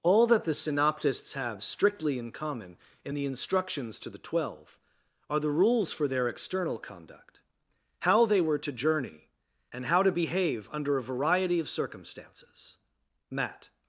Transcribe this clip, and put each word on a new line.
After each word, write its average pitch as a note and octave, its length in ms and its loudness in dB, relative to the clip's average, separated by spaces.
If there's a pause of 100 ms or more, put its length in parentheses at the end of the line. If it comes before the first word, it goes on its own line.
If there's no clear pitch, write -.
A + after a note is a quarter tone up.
All G#3 240 6
that A3 180 6
the D#3 100 2
synoptists D3 760 2
have A#2+ 280 -4
strictly D#3+ 560 0
in A#2 140 -6
common A2 460 -6 (280)
in C#3+ 80 -6
the C#3+ 120 -2
instructions C#3 720 -2
to A#2 100 -10
the G2 80 -14
twelve, A#2 600 -4 (520)
are D3 100 0
the D3+ 100 0
rules G3 420 4
for D3 160 0
their B2+ 200 0
external D3+ 500 -2
conduct; - 640 -16 (580)
how G#3 240 4
they G3+ 160 4
were D#3 180 2
to C#3+ 140 -4
journey, B2+ 560 -2 (460)
and B2+ 140 -8
how F3 140 4
to F#3+ 100 4
behave D#3 600 -2
under C#3+ 240 0
a B2+ 80 -2
variety E3+ 560 0
of D3+ 80 -4
circumstances - 1080 -8 (520)
(Matt. C3 380 -6 (200)